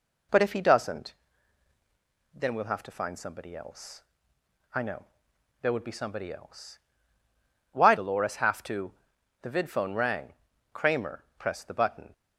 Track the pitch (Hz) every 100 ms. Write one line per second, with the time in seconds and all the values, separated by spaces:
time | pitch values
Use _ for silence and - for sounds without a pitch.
0 | _ _ _ 196 202 196 185 123 - 80
1 | - _ _ _ _ _ _ _ _ _
2 | _ _ _ 143 135 113 107 104 - -
3 | 87 87 95 85 85 82 - - - -
4 | _ _ _ _ _ _ _ 131 113 92
5 | - _ _ _ _ _ 127 117 117 -
6 | 113 101 92 76 - - - - _ _
7 | _ _ _ _ _ _ _ 131 190 214
8 | 98 98 104 - 113 - - 107 92 -
9 | _ _ _ _ 123 151 165 123 98 101
10 | 120 95 67 - _ _ _ - 151 156
11 | 90 - _ _ - - - 95 113 -
12 | - - _